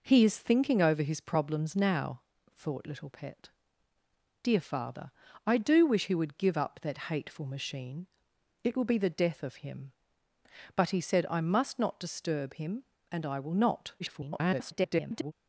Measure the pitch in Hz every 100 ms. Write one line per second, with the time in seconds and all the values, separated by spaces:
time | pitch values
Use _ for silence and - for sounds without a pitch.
0 | - 262 220 - - 233 277 233 165 151
1 | 147 156 - 160 143 156 156 196 196 160
2 | 135 123 _ _ _ _ - 131 - 143
3 | 143 - 139 - - _ _ _ _ _
4 | _ _ _ _ 247 214 - 135 123 131
5 | 139 _ - - - 233 214 320 330 214
6 | - 175 156 - 190 160 139 - 156 135
7 | - 156 - - 139 135 - 139 127 147
8 | 185 _ _ _ _ _ 262 254 233 233
9 | 190 156 175 - 135 - 139 131 135 _
10 | _ _ _ _ _ - - - 175 185
11 | - 185 - 165 165 208 277 - 220 -
12 | 175 - 170 151 139 - 156 226 _ _
13 | _ 170 151 139 139 180 233 - - _
14 | - - 139 - 170 185 - - 185 165
15 | 143 226 143 -